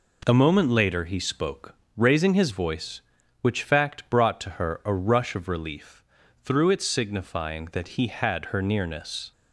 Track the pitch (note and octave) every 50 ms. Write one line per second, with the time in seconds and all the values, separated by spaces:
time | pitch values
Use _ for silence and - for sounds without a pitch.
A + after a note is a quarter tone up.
0 | _ _ _ _ - - A#2+ B2+ C3+ D#3 F#3 G#3 F3+ B2+ A#2 A2+ G#2+ F#2+ E2 F2
1 | E2+ E2+ G2 F2+ - - - _ E2+ D2 C#2 - - - _ _ _ _ _ G#2+
2 | A2+ B2 C#3+ D#3 F3 G3 F#3 G3+ F#3+ C3+ G2 F#2 F2+ E2 D#2+ D#2+ - - - -
3 | _ _ _ _ _ _ _ _ - B2 A2+ - - - D3 C#3+ D3 C#3+ - -
4 | - _ - A#2+ A#2 A2 G2 - - F#2+ E2 - F2+ E2 E2 - _ G#2+ G2+ F#2
5 | F#2 G#2 A#2 B2 B2 - - G2+ E2+ F#2 F2 E2 D#2+ D#2+ D2 D2 - - - _
6 | _ _ _ _ _ _ _ _ _ - C3 C#3 D#3+ F3+ G3 F#3 - - - C3
7 | A#2 G#2 G2+ F#2+ F2 - - E2+ D#2+ D#2 D#2+ D#2+ D#2+ E2+ - F#2 F2 - - -
8 | B2+ G#2+ - - - A2+ F#2 E2 - - - G2 F#2+ G2 G#2+ G#2 F#2 E2 D#2 D#2
9 | - - - - - - _ _ _ _